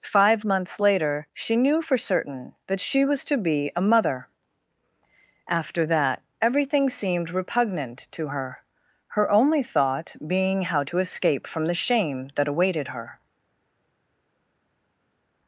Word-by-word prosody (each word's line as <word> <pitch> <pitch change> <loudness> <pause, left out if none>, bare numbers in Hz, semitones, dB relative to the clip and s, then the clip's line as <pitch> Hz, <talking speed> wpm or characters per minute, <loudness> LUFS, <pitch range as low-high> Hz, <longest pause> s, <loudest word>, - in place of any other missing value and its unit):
Five 210 +2 +5
months 190 -3 -1
later 155 -8 +1
she 225 - -1
knew 285 +7 +3
for 275 -5 0
certain 145 - -2
that 195 0 -2
she 275 +5 +3
was 280 -1 +1
to 285 - +1
be 150 -8 -1
a 175 - -1
mother. 205 - +2 1.2
After 165 -1 -2
that 145 -5 +1 0.2
everything 275 +3 +2
seemed 175 -8 -1
repugnant 180 - -3
to 160 -2 -5
her, 135 -2 -7 0.4
her 210 - 0
only 280 +8 +4
thought 135 - -1
being 190 +2 0
how 155 -6 0
to 175 +6 -3
escape 180 -6 +1
from 160 -1 -4
the 175 - 0
shame 165 - 0
that 145 0 +1
awaited 160 -1 0
her. - - -10
185 Hz, 130 wpm, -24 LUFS, 150-225 Hz, 1.2 s, Five